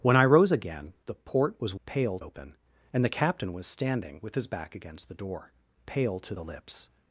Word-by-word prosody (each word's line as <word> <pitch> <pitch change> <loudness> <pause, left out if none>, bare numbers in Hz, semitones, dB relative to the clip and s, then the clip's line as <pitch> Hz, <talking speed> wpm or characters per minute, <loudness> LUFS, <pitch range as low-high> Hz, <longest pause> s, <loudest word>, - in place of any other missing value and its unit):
When 125 -1 +6
I 130 0 +9
rose 160 +8 +8
again 80 - -3
the - - -8
port 135 +1 -1
was 110 -5 -3
pale 120 -9 -2
open, 70 -5 -16 0.4
and 125 - +2
the 120 - +4
captain 150 - -1
was 90 0 -1
standing 120 - 0
with - - -11
his - - -3
back - - -9
against - - -11
the - - -14
door, 95 -3 -10 0.3
pale 120 -9 -2
to 105 - -10
the 90 -5 -9
lips. 85 - -12
110 Hz, 205 wpm, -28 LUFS, 90-130 Hz, 0.4 s, I